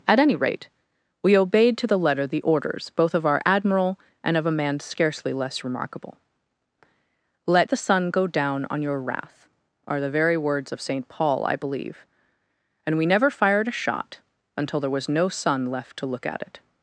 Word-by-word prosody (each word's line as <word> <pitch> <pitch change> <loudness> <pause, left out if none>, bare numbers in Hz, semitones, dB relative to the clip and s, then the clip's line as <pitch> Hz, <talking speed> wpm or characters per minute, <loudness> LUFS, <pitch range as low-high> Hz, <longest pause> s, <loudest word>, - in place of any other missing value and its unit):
At - - +7
any 285 0 +6
rate - - -2 0.5
we 195 +2 +7
obeyed 215 +5 +5
to 240 - -1
the 205 -4 +3
letter 140 -4 +2
the 155 +3 -3
orders 155 -3 -1
both 165 +1 +3
of 170 -3 0
our 145 -1 +3
Admiral 190 0 +2 0.2
and 165 - +1
of 160 0 +1
a 165 - +2
man 145 -2 -1
scarcely 155 0 -2
less 130 0 -4
remarkable. 125 -1 -8 1.3
"Let 175 0 +4
the 270 - +1
sun 185 -6 +2
go 185 +1 +1
down 140 -5 -1
on 150 - -3
your 145 -1 -2
wrath," 130 -2 -8 0.4
are 145 - -2
the 140 - -2
very 160 +3 +2
words 145 -3 -2
of - - -8
Saint 135 -1 -5
Paul, 145 -5 -1
I - - +1
believe; 140 -2 -8 0.8
and 155 0 +1
we 160 - +2
never 205 +11 +5
fired 205 -3 +3
a 245 - -3
shot - - -4 0.4
until 145 +1 -3
there 140 - -2
was 135 -1 -3
no 160 +5 +1
sun 135 -8 -1
left 130 -1 -7
to 140 - -5
look 125 -2 -7
at - - -5
it. - - -13
155 Hz, 195 wpm, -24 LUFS, 140-185 Hz, 1.3 s, At